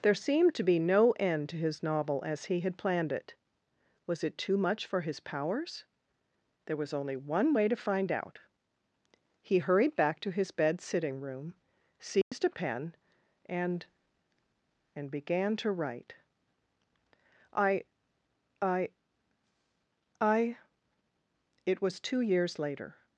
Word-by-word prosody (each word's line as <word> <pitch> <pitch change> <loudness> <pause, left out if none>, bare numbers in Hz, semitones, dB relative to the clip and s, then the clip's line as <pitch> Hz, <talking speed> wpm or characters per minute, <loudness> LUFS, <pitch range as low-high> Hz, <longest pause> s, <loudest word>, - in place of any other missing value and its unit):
There 205 -1 +6
seemed 295 - +4
to - - -1
be 180 -2 +5
no 195 +8 +7
end 165 -9 0
to 170 - -7
his 160 -1 -2
novel 150 -3 0
as 150 -2 -4
he 180 -2 0
had 185 0 -3
planned 175 -6 0
it. - - -5 0.7
Was 170 -2 -3
it 155 - -2
too 195 - +1
much 200 +2 +1
for 185 -2 -1
his 155 -3 -5
powers? 185 - -4 0.8
There 155 - -3
was 150 0 -5
only 140 -2 -3
one 155 - +2
way 215 -7 +5
to 240 +2 +2
find 195 -3 0
out. - - -4 1.0
He 190 -3 +3
hurried 200 - +4
back 150 +1 +3
to 200 - -3
his 190 0 -1
bed 160 +2 +2
sitting 150 -7 -2
room, 140 +5 -9 0.4
seized 245 - -1
a - - +6
pen 165 - -5 0.5
and 175 -1 -3 1.1
and 145 -2 -9
began 180 +8 -1
to 215 -1 -1
write. 145 -10 -5 1.4
I 195 -2 +3 0.8
I 185 -1 +1 1.3
I 225 +2 +3 1.1
It 185 +1 +1
was 190 -2 -1
two 255 -1 -1
years 180 -7 +2
later. 145 -2 -6
180 Hz, 135 wpm, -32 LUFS, 155-200 Hz, 1.4 s, no